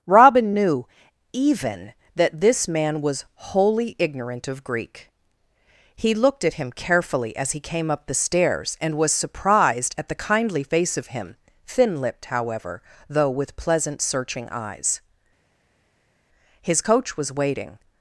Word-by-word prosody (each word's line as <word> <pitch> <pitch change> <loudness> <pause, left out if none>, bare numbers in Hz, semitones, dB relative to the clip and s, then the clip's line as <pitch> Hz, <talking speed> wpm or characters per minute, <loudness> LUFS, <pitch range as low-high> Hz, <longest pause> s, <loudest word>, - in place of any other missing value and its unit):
Robin 225 +2 +9
knew 170 - +1 0.5
even 120 - -1 0.2
that 170 -2 +1
this 225 -1 +4
man 155 -2 -1
was 145 -3 -3
wholly 215 +4 +1
ignorant 125 -7 -4
of 135 0 -8
Greek; 120 -4 -8 0.9
he 225 -1 +1
looked 265 -2 +2
at 160 - +2
him 145 -6 -7
carefully 170 -8 0
as 135 0 -2
he 150 - -4
came 160 +1 -4
up 145 0 -4
the 140 - -6
stairs, 175 +6 +1
and 160 -1 -2
was 155 -1 +3
surprised 190 - +2
at 155 - -7
the 155 - -6
kindly 210 -5 0
face 165 +4 0
of - - -7
him, - - -10 0.3
thin 235 - +1
lipped, 125 - -6
however, 110 -8 -5 0.3
though 150 -1 +2
with 140 +2 -5
pleasant, 155 -3 -1
searching 130 -2 -3
eyes. 105 -4 -2 1.6
His 165 -2 +2
coach 230 +3 +1
was 145 -3 -4
waiting 140 0 -4
155 Hz, 145 wpm, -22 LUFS, 135-195 Hz, 1.6 s, Robin